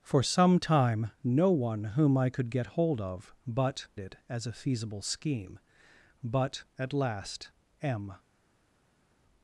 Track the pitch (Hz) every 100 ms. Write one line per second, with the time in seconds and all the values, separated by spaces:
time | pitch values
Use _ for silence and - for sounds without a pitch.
0 | - 143 117 - 180 180 - 156 123 110
1 | 110 _ 123 131 190 170 120 107 107 113
2 | 151 131 127 131 120 123 117 - 165 127
3 | 95 92 - - - 113 131 - - -
4 | 95 - _ 123 117 - 143 120 110 104
5 | - - 156 123 92 - _ _ - -
6 | _ _ 120 131 131 - - - 131 143
7 | 131 104 - - - _ _ _ 147 113
8 | 101 92 _ _ _ _ _ _ _ _
9 | _ _ _ _